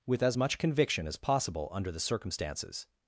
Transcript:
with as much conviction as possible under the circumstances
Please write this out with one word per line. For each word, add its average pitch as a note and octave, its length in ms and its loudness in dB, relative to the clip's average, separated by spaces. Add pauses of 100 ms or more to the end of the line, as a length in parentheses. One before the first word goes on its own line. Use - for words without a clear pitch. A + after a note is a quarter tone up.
with B2 160 4
as B2+ 120 4
much B2+ 260 0
conviction C#3+ 500 2
as - 80 -6
possible F2 560 0
under F#2 180 -2
the E2 80 -8
circumstances - 880 -4 (200)